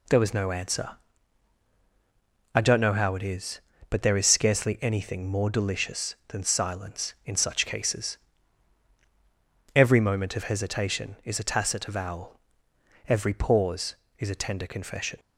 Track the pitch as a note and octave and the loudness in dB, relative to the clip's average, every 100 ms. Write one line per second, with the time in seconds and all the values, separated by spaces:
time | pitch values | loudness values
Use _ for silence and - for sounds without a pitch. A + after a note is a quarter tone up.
0 | - B2+ G#2+ G#2+ F#2+ F2+ F#2 - - - | 4 4 4 0 -2 -4 -4 -6 -6 -14
1 | _ _ _ _ _ _ _ _ _ _ | _ _ _ _ _ _ _ _ _ _
2 | _ _ _ _ _ A2+ A2+ A#2+ A2 G#2 | _ _ _ _ _ 2 4 6 4 2
3 | G2+ F#2+ G2 F#2 - - _ _ - A2 | 0 -2 -6 -6 -8 -14 _ _ -6 0
4 | G#2+ G2 - - A2 G#2 G#2+ G#2 A#2+ G#2+ | 2 2 2 4 2 2 -2 -2 -2 -2
5 | - F#2 F#2+ G2 G2+ G#2+ G2+ F#2 - - | -4 -8 -4 0 0 0 0 -2 -4 -4
6 | - - - G2+ F#2 - F2+ F#2 G2+ - | -8 -10 -12 -6 -2 0 -2 -4 -12 -10
7 | - - - G2 - - - G#2+ - - | -10 -10 -6 -2 -2 -2 -4 -4 -6 -6
8 | - - _ _ _ _ _ _ _ _ | -8 -10 _ _ _ _ _ _ _ _
9 | _ _ _ _ _ _ _ C#3+ B2 B2 | _ _ _ _ _ _ _ 6 8 8
10 | G#2+ G2 F#2+ - - G#2 G2+ - G2 - | 6 0 -2 -6 -4 -4 -2 -4 -2 -4
11 | G#2 G2+ - G#2 G2+ - G2+ G#2+ - G2+ | -6 -10 -8 -6 -2 0 0 -4 -6 -6
12 | F2+ E2+ F2+ _ _ _ _ _ _ - | -6 -8 -12 _ _ _ _ _ _ -20
13 | - A2+ G#2 G#2 - A2 F#2 F2+ - - | 0 2 2 0 4 4 4 -4 -8 -10
14 | _ _ G2+ F#2+ - F#2+ F#2 G#2+ - - | _ _ -6 -4 -6 -6 -6 -8 -8 -8
15 | - - _ | -8 -10 _